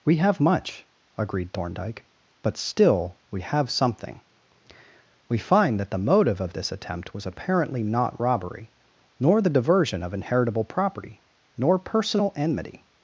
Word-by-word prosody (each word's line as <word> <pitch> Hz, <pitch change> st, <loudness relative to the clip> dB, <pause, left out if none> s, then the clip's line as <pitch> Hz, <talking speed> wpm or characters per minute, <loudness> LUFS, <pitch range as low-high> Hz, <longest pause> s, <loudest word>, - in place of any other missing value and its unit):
"We 160 Hz, +2 st, +4 dB
have 195 Hz, +4 st, +3 dB
much," 145 Hz, -, +1 dB, 0.3 s
agreed 95 Hz, -4 st, -4 dB
Thorndyke, 95 Hz, +4 st, -7 dB, 0.4 s
"but -, -, -2 dB
still 90 Hz, +2 st, +3 dB
we 95 Hz, -, -6 dB
have 140 Hz, +8 st, -1 dB
something. 125 Hz, -4 st, -1 dB, 1.1 s
We 120 Hz, -, +1 dB
find 180 Hz, -, +3 dB
that 100 Hz, -1 st, -6 dB
the -, -, -2 dB
motive 180 Hz, -, +3 dB
of 90 Hz, -2 st, -6 dB
this -, -, -4 dB
attempt 90 Hz, +1 st, -9 dB
was 100 Hz, 0 st, -10 dB
apparently 140 Hz, -, -2 dB
not 115 Hz, +4 st, -1 dB
robbery, 115 Hz, -2 st, -2 dB, 0.5 s
nor 185 Hz, -, +5 dB
the 185 Hz, -, +3 dB
diversion 140 Hz, -, +3 dB
of 90 Hz, +2 st, -7 dB
inheritable 115 Hz, +2 st, 0 dB
property, 185 Hz, -, -4 dB, 0.4 s
nor 170 Hz, +10 st, +4 dB
personal 205 Hz, 0 st, 0 dB
enmity. 150 Hz, +1 st, -4 dB
120 Hz, 145 wpm, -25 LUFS, -, 1.1 s, nor